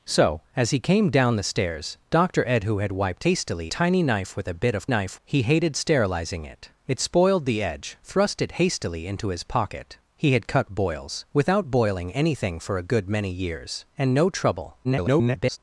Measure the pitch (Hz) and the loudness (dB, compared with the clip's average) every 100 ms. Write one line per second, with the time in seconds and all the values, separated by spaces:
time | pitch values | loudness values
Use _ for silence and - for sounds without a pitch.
0 | - - 110 78 _ - 120 135 - 196 | 0 4 4 2 _ -2 0 0 2 2
1 | 196 131 123 110 - - 90 80 - - | 4 4 4 2 -2 -2 -2 -4 -10 -14
2 | _ 165 180 - 123 123 98 101 101 95 | _ 2 2 0 2 0 0 -2 -2 -2
3 | 95 90 170 185 - 87 82 - 170 185 | -2 0 0 0 -2 -6 -6 -2 2 2
4 | 156 104 92 - 95 85 123 104 - 113 | 2 0 -2 -6 -6 -2 -2 -2 -2 -2
5 | 95 - _ 143 113 160 170 131 - 147 | -2 -8 _ 0 2 2 2 -2 2 2
6 | 101 85 82 87 76 - - _ - 127 | 2 0 -4 -8 -10 -16 -20 _ -6 -4
7 | - 175 185 190 131 107 95 73 - - | 0 4 4 4 0 0 -2 -4 -12 -16
8 | - 185 202 - - - 175 - 98 82 | -4 0 0 0 -4 0 0 0 -4 -4
9 | 85 98 104 85 - 127 101 - - - | -6 -4 -4 -4 -2 -2 -2 -6 -14 -20
10 | _ _ 156 127 - 139 - 98 92 76 | _ _ 2 2 2 0 0 -2 -2 -2
11 | 69 - - 147 139 196 143 123 107 95 | -8 -12 -2 0 2 0 2 2 2 0
12 | 87 107 165 135 101 82 - 95 87 117 | -4 0 0 0 -4 -4 -4 -4 0 0
13 | 92 107 101 90 90 82 - - - - | 0 -2 -2 -2 -4 -4 -8 -12 -12 -2
14 | 131 131 180 - 131 92 78 - 127 120 | 2 4 2 2 0 0 -8 -6 -2 0
15 | 92 147 120 123 127 - | 2 2 2 0 -2 -2